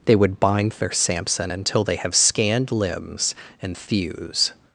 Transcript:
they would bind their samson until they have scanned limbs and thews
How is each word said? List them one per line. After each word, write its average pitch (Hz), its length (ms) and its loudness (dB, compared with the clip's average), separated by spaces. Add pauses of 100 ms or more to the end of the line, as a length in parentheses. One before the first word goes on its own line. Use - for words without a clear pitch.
they 117 100 8
would 98 240 4
bind 104 340 2
their 95 180 -4
samson 90 600 -2
until 98 340 0
they 90 120 0
have - 180 -6
scanned 117 560 2
limbs 87 640 -4 (260)
and 90 160 -6
thews - 760 -2 (220)